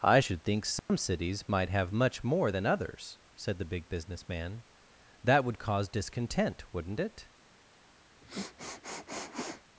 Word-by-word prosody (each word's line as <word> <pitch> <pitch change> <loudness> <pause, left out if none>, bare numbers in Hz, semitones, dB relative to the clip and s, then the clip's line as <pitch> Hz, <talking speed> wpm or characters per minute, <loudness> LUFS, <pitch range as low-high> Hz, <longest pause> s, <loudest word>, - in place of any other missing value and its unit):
"I 130 - +11
should 95 -11 +3
think 105 -1 +1
some 205 - +2
cities 95 - -1
might 95 -3 +3
have 95 -1 +2
much 125 +4 +3
more 115 -3 +3
than 95 -1 -1
others," - - 0 0.2
said - - -3
the - - -3
Big 85 0 -6
Business 85 -1 -7
Man. 90 +6 -6 0.6
"That 145 - +8
would 120 -4 -2
cause 100 -2 0
discontent, 115 +5 -1
wouldn't 90 - -4
it?" 200 +6 -4
100 Hz, 135 wpm, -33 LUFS, 90-115 Hz, 0.6 s, I